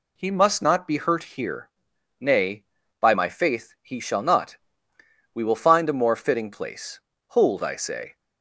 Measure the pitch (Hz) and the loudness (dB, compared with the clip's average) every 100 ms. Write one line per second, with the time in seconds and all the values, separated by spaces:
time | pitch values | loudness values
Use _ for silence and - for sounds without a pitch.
0 | _ _ 185 196 202 - 147 180 180 147 | _ _ -6 2 2 2 0 0 0 -2
1 | - 170 - - 104 65 - _ _ _ | 0 -2 -4 -8 -6 -6 -12 _ _ _
2 | _ _ 135 120 95 104 _ _ _ _ | _ _ 2 2 2 -6 _ _ _ _
3 | 113 101 90 - 170 117 - _ _ 123 | 2 4 0 -2 -2 -2 -8 _ _ -12
4 | - 101 135 165 - - _ _ _ _ | -6 -4 0 0 -2 -18 _ _ _ _
5 | _ _ _ 117 110 110 165 165 156 139 | _ _ _ -6 -2 2 4 4 2 0
6 | 117 117 - 117 107 - 60 - - - | 0 0 -2 -2 -4 -10 -12 -12 -18 -18
7 | _ _ _ 240 175 92 78 69 - 62 | _ _ _ 2 2 2 -6 -6 -8 -10
8 | - _ _ _ | -12 _ _ _